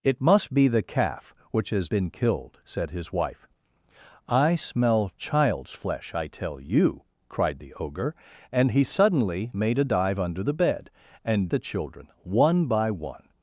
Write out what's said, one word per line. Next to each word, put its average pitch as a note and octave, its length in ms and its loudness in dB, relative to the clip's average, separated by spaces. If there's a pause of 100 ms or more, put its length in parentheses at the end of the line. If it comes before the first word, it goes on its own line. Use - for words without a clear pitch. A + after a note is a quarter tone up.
"It C3+ 160 0
must D#3+ 340 2
be C#3 140 6
the A#2 140 2
calf - 520 -4 (180)
which A2 180 -2
has F#2+ 200 -2
been F#2+ 200 0
killed," F2+ 540 -2
said E2+ 260 -6
his E2+ 220 -8
wife. E2 360 -4 (800)
"I D3 280 2
smell A2+ 640 0
child's A2+ 540 -2
flesh, - 420 -6
I E2 140 -4
tell D2 320 -8
you!" G#2 440 2 (240)
cried D2+ 320 -2
the C#2+ 140 -16
ogre, E2+ 420 -6 (360)
and B2+ 200 2
he C3+ 120 4
suddenly A#2+ 680 0
made A2 260 0
a C#3+ 60 0
dive G2 340 0
under F2+ 240 -2
the C3+ 100 -2
bed, D#3 380 -2 (320)
and G2+ 280 0
the C3+ 100 0
children C#2+ 480 -8 (140)
one D3+ 440 2
by A2 240 0
one. D#2 380 -8 (160)